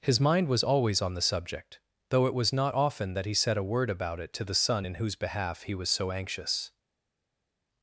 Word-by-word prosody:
His 135 -3 +3
mind 160 +6 +4
was 125 -3 +3
always 120 -7 +3
on 95 -2 -3
the 90 - -7
subject, 85 -1 -2 0.3
though 130 0 +4
it 130 - 0
was 125 -2 +1
not 135 0 0
often 130 -8 -1
that 95 0 -3
he 105 - -4
said 110 +1 +3
a 100 - -1
word 120 +5 -1
about 85 -3 -4
it 85 - -10
to 115 - -5
the 100 0 -5
son 105 0 +3
in 90 -1 -7
whose 105 0 -3
behalf 90 -4 -5
he 100 - -6
was 90 -1 -5
so 95 -2 +2
anxious. 95 0 -3
105 Hz, 220 wpm, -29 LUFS, 95-130 Hz, 0.3 s, mind